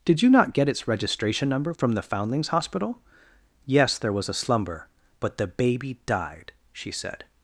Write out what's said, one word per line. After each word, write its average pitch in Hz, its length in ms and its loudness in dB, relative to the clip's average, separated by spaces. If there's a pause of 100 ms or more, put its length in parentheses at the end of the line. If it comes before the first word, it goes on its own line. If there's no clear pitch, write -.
"Did 165 180 4
you 247 80 6
not 262 240 6
get 139 160 2
its - 180 -4
registration 110 600 -2
number 143 240 -2
from 120 200 0
the 104 80 0
Foundlings' 110 480 -4
Hospital?" 190 520 -4 (640)
"Yes, 135 320 4
there 110 160 -2
was 98 160 -2
a 98 40 -6
slumber, 90 560 -2 (300)
but - 180 -4
the 104 100 0
baby 123 580 -2
died," 82 460 -4 (200)
she - 200 -12
said. - 320 -10 (200)